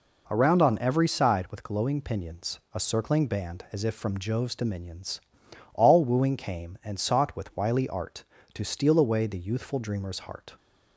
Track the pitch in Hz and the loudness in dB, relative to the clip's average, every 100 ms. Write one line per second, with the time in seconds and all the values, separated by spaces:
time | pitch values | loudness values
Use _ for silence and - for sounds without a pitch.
0 | _ _ _ 107 139 180 147 110 123 156 | _ _ _ 2 4 6 4 4 0 2
1 | 165 - 131 98 90 101 - 104 123 143 | 0 2 2 2 -2 -10 -6 -2 -2 -4
2 | 143 107 82 85 - - _ 110 - 113 | -4 -4 -4 -8 -10 -10 _ -4 0 -2
3 | - 151 135 101 85 87 - 101 110 - | 0 0 2 -2 -4 -10 -8 -4 -4 -2
4 | 107 98 98 113 123 - 117 87 87 85 | -4 -4 -2 -2 -2 -4 -4 -4 -10 -12
5 | 95 - _ _ _ - - - 120 170 | -10 -12 _ _ _ -20 -14 6 8 8
6 | 127 123 135 135 - 87 85 90 107 101 | 6 2 2 -2 -4 -8 -8 -12 -8 -4
7 | - 127 143 - 95 - 107 127 131 90 | 2 2 2 -4 -10 -4 0 0 -2 -6
8 | 82 - - _ _ - 107 - 143 160 | -8 -12 -20 _ _ -8 -6 0 4 4
9 | 123 110 110 98 90 123 - 135 110 101 | 4 2 -2 -4 -4 -6 -4 -6 -4 -4
10 | 95 92 - - - - _ _ _ | -4 -8 -10 -14 -16 -20 _ _ _